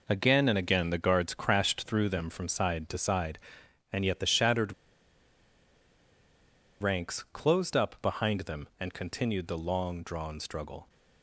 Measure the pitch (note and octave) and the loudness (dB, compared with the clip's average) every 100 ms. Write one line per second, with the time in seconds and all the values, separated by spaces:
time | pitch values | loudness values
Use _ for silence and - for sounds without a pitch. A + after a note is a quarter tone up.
0 | - G2 B2+ C3+ C#3 G2+ F2+ F#2 E2+ E2+ | -2 2 6 6 6 2 4 2 4 2
1 | F#2 F#2 E2+ - - G2+ G2 - - A2 | 4 4 2 -2 2 4 2 -2 -2 0
2 | G#2 F2+ E2 - F2+ - F#2+ E2 D#2 F#2 | 2 0 -4 -6 -6 0 0 0 -4 -4
3 | - F#2+ D#2+ D#2 - - - _ _ G2 | 0 0 -2 -8 -14 -20 -20 _ _ -2
4 | F#2+ F2+ F#2+ - A2+ A#2 G#2 - _ _ | 0 0 0 2 4 2 -2 -6 _ _
5 | _ _ _ _ _ _ _ _ _ _ | _ _ _ _ _ _ _ _ _ _
6 | _ _ _ _ _ _ _ _ G2+ F#2+ | _ _ _ _ _ _ _ _ 0 0
7 | E2+ - - - D3 F3+ F3+ C3+ G#2 - | -2 -10 -12 -2 0 2 2 0 0 -2
8 | G2+ - A2 G2+ E2+ D2+ C#2+ _ F#2 - | -4 0 -2 -2 -4 -8 -10 _ -10 -6
9 | F2+ - A#2+ G2+ E2+ E2+ E2+ F#2 F2+ F2 | -8 -4 -2 -2 -4 -6 -2 -2 -2 -6
10 | E2+ E2+ D#2 D#2 - D#2+ D2 C#2+ - _ | -8 -8 -8 -10 -8 -8 -8 -12 -16 _
11 | _ _ | _ _